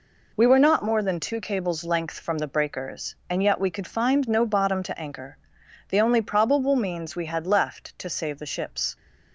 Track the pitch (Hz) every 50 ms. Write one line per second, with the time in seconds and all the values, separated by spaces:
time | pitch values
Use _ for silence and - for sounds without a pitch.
0 | _ _ _ _ _ _ _ - 226 247 262 262 277 311 320 - - 220 220 220
1 | 208 196 180 165 - - 226 226 208 - 208 190 180 180 170 165 170 170 170 165
2 | 165 160 - - - - 160 156 151 139 - 156 151 147 - 135 135 135 - -
3 | - - - _ _ - 180 185 196 202 196 - 196 185 - - 180 - - 226
4 | 233 254 269 285 269 226 220 226 240 220 208 196 196 196 190 185 185 - - -
5 | 160 147 143 - 131 135 143 _ _ _ _ _ - - - - _ _ - 202
6 | 220 233 240 233 214 - - 208 220 233 285 285 254 269 277 254 214 185 175 170
7 | 165 160 - 175 165 156 165 165 160 180 208 196 147 131 - - _ - _ -
8 | - 175 - - 165 151 147 147 151 - - - 151 - - - - - - _
9 | _ - _ _ _ _